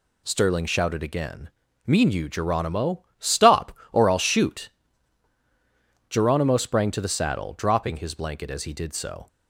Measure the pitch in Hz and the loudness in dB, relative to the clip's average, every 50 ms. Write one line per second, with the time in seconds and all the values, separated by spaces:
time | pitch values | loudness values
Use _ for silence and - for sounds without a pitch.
0 | _ _ _ _ _ - - - 104 95 90 85 85 82 - 98 87 85 82 76 | _ _ _ _ _ -8 -2 0 2 2 2 0 -2 -2 0 0 0 -2 -2 -6
1 | 78 76 - 87 80 - - - 80 - _ _ _ _ _ _ _ - 147 214 | -8 -8 -6 -8 -8 -8 -10 -14 -16 -18 _ _ _ _ _ _ _ 2 4 4
2 | 247 165 101 87 78 73 - 90 82 85 85 82 82 82 85 101 123 165 180 - | 4 4 2 0 -4 -4 -6 -4 -2 -2 -2 -2 -2 -2 -2 -2 -2 -2 -4 -6
3 | _ _ _ _ - - - - 214 233 - - - - - _ - _ - - | _ _ _ _ -4 -4 2 6 8 8 8 6 0 -10 -20 _ -20 _ 2 4
4 | 113 98 92 92 - - - 220 185 - - - - - _ _ _ _ _ _ | 4 4 4 2 0 0 2 2 0 0 -2 -10 -16 -16 _ _ _ _ _ _
5 | _ _ _ _ _ _ _ _ _ _ _ _ _ _ _ _ _ _ _ _ | _ _ _ _ _ _ _ _ _ _ _ _ _ _ _ _ _ _ _ _
6 | _ _ - 113 107 117 135 147 143 135 127 120 - - - 110 107 104 - 110 | _ _ 0 2 4 4 4 4 4 4 2 2 0 0 0 0 0 0 -2 -2
7 | 95 98 - - 82 76 67 - 50 50 - - - 104 110 113 - 127 82 78 | -4 -4 -2 -2 -2 -2 -4 -6 -8 -10 -10 -4 0 2 2 2 0 -4 -8 -8
8 | - 78 76 - 80 78 73 - 80 71 69 71 - 82 76 - 85 78 - - | -10 -10 -8 -8 -8 -8 -6 -8 -8 -8 -8 -8 -8 -10 -8 -8 -8 -8 -8 -10
9 | - - 50 50 - _ _ _ _ | -10 -10 -10 -12 -16 _ _ _ _